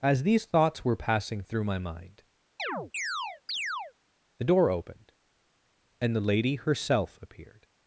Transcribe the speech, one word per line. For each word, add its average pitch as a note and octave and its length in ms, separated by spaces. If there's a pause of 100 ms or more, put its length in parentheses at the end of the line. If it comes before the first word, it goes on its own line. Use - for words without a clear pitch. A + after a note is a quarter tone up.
As C3+ 200
these G#3+ 220
thoughts D#3+ 380
were A#2+ 120
passing A2 460
through A2 220
my G2+ 140
mind, F2 460 (2250)
the B2 60
door E3+ 260
opened - 420 (880)
and A#2 140
the A2 60
lady A2 340
herself B2+ 680
appeared. - 460 (200)